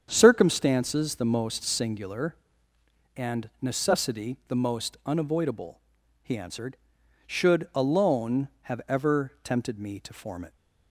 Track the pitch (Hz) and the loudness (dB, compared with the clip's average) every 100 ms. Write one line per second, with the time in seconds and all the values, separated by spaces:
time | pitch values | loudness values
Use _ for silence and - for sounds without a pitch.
0 | - - 226 240 185 - 147 127 123 151 | -4 8 8 10 4 4 0 0 0 -4
1 | 151 - 117 117 113 - - - 117 104 | -4 -2 0 0 -2 -6 -6 -4 -4 -6
2 | 95 107 160 - _ _ _ _ _ _ | -8 -6 -8 -8 _ _ _ _ _ _
3 | _ - 120 120 107 _ 127 120 - 180 | _ -8 -6 -6 -8 _ -6 -2 2 2
4 | - 110 107 135 _ 123 123 117 - - | 0 -6 -8 -10 _ -2 -2 -4 -8 -10
5 | - 160 147 160 151 110 85 - _ _ | -4 -4 0 0 -2 -4 -12 -16 _ _
6 | _ _ - 117 87 - 123 - _ _ | _ _ -8 -6 -6 -10 -12 -12 _ _
7 | _ _ - - 180 170 165 139 135 170 | _ _ -10 2 4 4 0 -2 2 2
8 | 202 127 113 127 139 _ - 117 - 135 | 2 2 0 -2 -2 _ -8 -8 -4 -2
9 | 151 147 135 _ - 123 120 104 104 101 | 0 0 -2 _ -2 -2 -2 -8 -10 -10
10 | - - 110 87 85 _ _ _ _ | -14 -16 -12 -12 -12 _ _ _ _